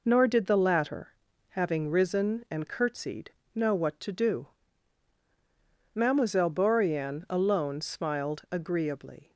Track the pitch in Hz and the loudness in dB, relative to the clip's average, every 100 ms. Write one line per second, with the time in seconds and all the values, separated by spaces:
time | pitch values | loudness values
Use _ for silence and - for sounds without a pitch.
0 | 233 247 254 233 190 202 185 170 147 87 | 4 4 4 4 4 2 4 2 0 -8
1 | - _ _ _ _ - 175 160 151 170 | -14 _ _ _ _ -4 0 0 2 2
2 | 185 196 202 233 - 156 156 - 240 - | 2 2 0 -2 -6 -8 -6 -2 -2 -2
3 | 143 101 - _ _ 220 220 190 160 - | -10 -8 -12 _ _ -2 0 0 -2 -4
4 | - 185 226 143 139 _ _ _ _ _ | -10 -2 -2 -2 -8 _ _ _ _ _
5 | _ _ _ _ _ _ _ _ _ 214 | _ _ _ _ _ _ _ _ _ -2
6 | 240 277 226 190 170 156 202 226 185 151 | 2 2 2 2 2 2 2 2 2 0
7 | 139 143 - 185 196 196 143 143 - - | -4 -8 -4 0 2 0 -2 -4 -8 -6
8 | 160 147 143 151 - 180 160 175 151 143 | -4 -2 -4 -6 -6 -8 -2 -2 -2 -4
9 | 135 - - | -10 -18 -20